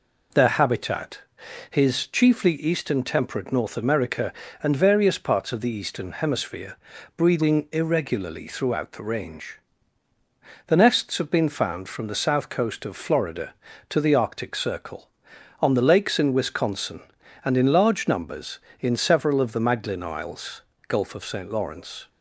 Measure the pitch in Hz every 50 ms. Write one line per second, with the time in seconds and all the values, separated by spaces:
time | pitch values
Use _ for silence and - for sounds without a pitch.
0 | _ _ _ _ _ _ - 151 131 117 - - 147 127 120 - - - 101 82
1 | - - - - - _ _ _ - - - - - - - 147 139 135 120 -
2 | - - - - 240 247 233 - - 180 160 139 - 156 175 - - - 151 131
3 | 127 - - 151 123 - - 107 92 - 131 127 113 104 - 120 107 131 151 147
4 | 127 - - - 117 92 - - - - - - - 147 147 135 175 196 208 208
5 | 208 190 - - _ - 113 98 - - 127 110 113 120 113 104 92 - - -
6 | 95 92 - - 160 151 135 - - - - 87 92 101 - _ _ - - -
7 | - - _ - 165 175 180 156 156 156 156 151 147 _ - 160 165 160 165 160
8 | 143 - 123 104 92 85 78 92 - - - - 139 123 113 78 82 _ - -
9 | 104 107 117 110 87 80 78 76 - - - - _ _ _ _ _ _ _ _
10 | _ _ _ _ _ _ _ _ _ - - - _ - 160 165 214 240 - -
11 | - - - - 165 - - 170 160 143 - - 113 90 82 90 95 - - -
12 | 113 107 104 - - 156 147 147 - - - - 120 110 - - - 107 95 -
13 | - - 160 135 104 85 82 82 80 - - _ _ - - - _ _ - 156
14 | 147 156 147 127 113 - - - - - - - - 120 92 - _ - - -
15 | _ _ _ _ _ _ - - - - _ _ - 139 135 123 123 139 175 202
16 | 196 - - - 151 139 127 131 127 - - - 131 107 98 - - - 85 -
17 | - _ _ _ _ - - - - 139 127 127 127 135 147 175 208 226 208 -
18 | - - 127 90 82 67 69 76 - - - - _ - - _ - 123 120 -
19 | - - 170 151 - 151 143 135 131 113 - 117 113 120 123 113 101 107 95 90
20 | 87 82 78 76 80 80 82 - - - - - _ _ _ _ _ _ - 107
21 | 95 - - 101 - - - 101 90 92 107 107 95 73 78 82 82 - - -
22 | - _ _ _